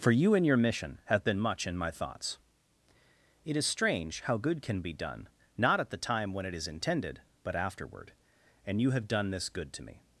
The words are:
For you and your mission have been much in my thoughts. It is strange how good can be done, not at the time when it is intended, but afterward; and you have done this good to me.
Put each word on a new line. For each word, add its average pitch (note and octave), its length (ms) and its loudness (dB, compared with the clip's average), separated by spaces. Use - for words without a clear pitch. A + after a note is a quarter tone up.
For - 80 6
you D3+ 240 6
and F#3 100 6
your C#3+ 140 6
mission A2+ 480 2
have G#2 180 2
been G2+ 160 0
much G#2 280 -2
in F2 100 -4
my E2+ 140 -2
thoughts. - 480 -8
It D#3 100 -4
is C#3 120 0
strange G#2 540 0
how A#2+ 160 0
good C#3+ 260 -2
can G2 180 -2
be E2+ 120 -6
done, C2+ 360 -8
not D3+ 220 4
at C#3 120 -4
the - 40 -6
time G#2+ 380 -2
when F#2+ 100 -4
it F#2 120 -4
is D#2+ 120 -6
intended, E2 540 -2
but F2+ 120 -4
afterward; D#2 580 -6
and G#2 160 0
you C3 80 4
have B2+ 180 0
done G#2 220 0
this F#2 180 -4
good D2+ 260 -8
to C#2+ 100 -12
me. G#1+ 180 -16